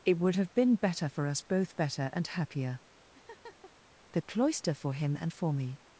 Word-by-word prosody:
It 180 - +5
would 185 +2 +3
have 195 -3 0
been 245 -1 +6
better 180 -7 0
for 145 +1 -2
us 145 -1 0
both 190 -2 -1
better 140 -5 -1
and 175 -2 -1
happier. 135 -7 -4 1.3
The 170 - +1
cloister 235 - +1
for 140 -1 -4
him 145 0 -1
and 165 - -3
for 165 -2 -2
me. 135 0 -4
165 Hz, 180 wpm, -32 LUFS, 140-185 Hz, 1.3 s, been